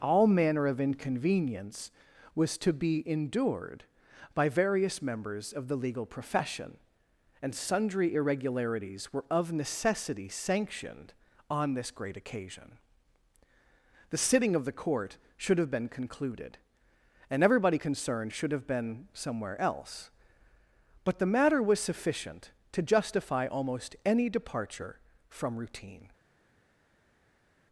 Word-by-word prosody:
All 165 +11 +7
manner 160 -8 +5
of 140 -1 +1
inconvenience 135 - -1 0.4
was 160 0 +2
to 180 - +3
be 160 +1 0
endured 160 - -1 0.5
by 150 -2 +4
various 190 +3 +2
members 105 -5 -5
of 140 -3 -7
the 145 - -1
legal 125 -3 -3
profession, - - -3 0.6
and 135 -1 -4
sundry 190 -3 +1
irregularities 125 -9 -1
were 140 - -4
of 170 +1 +2
necessity 155 - -1
sanctioned 195 - -3 0.4
on 150 -1 +1
this 125 -1 -4
great 95 +1 -9
occasion. 100 -2 -12 1.3
The 160 - -3
sitting 245 -2 +5
of 150 -6 +1
the 140 - -2
Court - - -3 0.2
should 190 - +3
have 170 -4 +2
been 120 -3 -2
concluded, 125 -1 -7 0.7
and 135 +5 +3
everybody 195 -6 +7
concerned 130 -7 -2
should 155 +3 -2
have 140 -2 -2
been 125 - -4
somewhere 105 -5 -6
else, - - -3 0.9
but 185 - +1
the 190 - +3
matter 275 +6 +6
was 210 -1 +5
sufficient 215 - -4 0.2
to 185 - 0
justify 195 -10 +2
almost 130 -2 -4
any 235 +4 +4
departure 120 - -5 0.3
from 115 - -5
routine. 105 -4 -12
145 Hz, 120 wpm, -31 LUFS, 125-185 Hz, 1.3 s, All